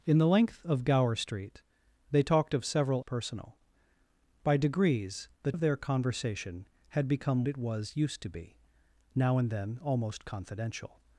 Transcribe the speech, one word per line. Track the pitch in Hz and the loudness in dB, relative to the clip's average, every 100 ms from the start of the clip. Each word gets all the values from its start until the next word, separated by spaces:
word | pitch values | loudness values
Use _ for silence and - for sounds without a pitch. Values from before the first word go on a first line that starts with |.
In | - 156 | 4 6
the | 160 | 6
length | 196 226 - | 6 4 0
of | 170 139 | -2 0
Gower | 123 135 123 | 4 4 4
Street | 113 - 104 98 - _ _ _ _ _ | 0 -4 -8 -8 -16 _ _ _ _ _
they | 147 | 2
talked | 139 160 151 | 4 2 2
of | 143 | -2
several | - 156 135 127 | 0 -2 0 -2
personal. | - 123 - 113 - _ _ _ _ _ _ _ _ _ | -2 -6 -6 -10 -12 _ _ _ _ _ _ _ _ _
By | 156 143 | 0 2
degrees | 147 165 190 120 95 - - _ | 2 2 2 2 -2 -10 -14 _
the | 143 | -4
of | 170 | 0
their | 160 139 | 0 0
conversation | - 131 127 - 120 101 98 87 101 _ _ | 0 0 0 -2 -4 -6 -8 -12 -14 _ _
had | 151 135 | -2 0
become | 139 - 127 123 | -2 0 2 0
it | 135 | -2
was | 120 110 107 | -4 -4 -4
used | 147 151 - | -2 -2 -2
to | 98 | -10
be, | 85 80 _ _ _ _ _ _ | -10 -14 _ _ _ _ _ _
now | 131 127 127 | 0 2 2
and | 120 | 0
then | 110 101 120 | -2 -6 -6
almost | 147 127 110 - | -4 -2 -2 -8
confidential. | - 101 87 101 113 - - _ _ | -10 -10 -10 -6 -6 -6 -14 _ _